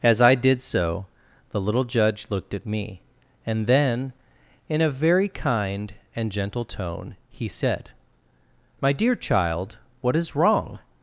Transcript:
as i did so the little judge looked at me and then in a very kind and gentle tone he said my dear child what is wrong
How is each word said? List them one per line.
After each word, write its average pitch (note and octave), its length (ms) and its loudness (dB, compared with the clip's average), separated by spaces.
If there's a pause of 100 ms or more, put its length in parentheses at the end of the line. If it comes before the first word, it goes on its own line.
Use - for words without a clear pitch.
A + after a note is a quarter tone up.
as A#2 180 4
i B2 140 8
did B2+ 280 2
so F2 440 -2 (440)
the G#2 100 -2
little G#2+ 240 0
judge A2 440 0
looked G2 260 -4
at G2 120 -8
me G2 340 -6 (440)
and A2 220 -2
then C3 460 2 (560)
in D#3 120 0
a D#3+ 80 2
very E3 400 2
kind G#2 640 -2 (220)
and A2+ 160 -2
gentle G2+ 340 -2
tone F2+ 500 -8 (160)
he A2 180 -6
said - 420 -2 (880)
my C#3 120 2
dear A3+ 220 2
child F2+ 640 -2 (240)
what B2 140 0
is E3 200 -2
wrong C3+ 440 0 (240)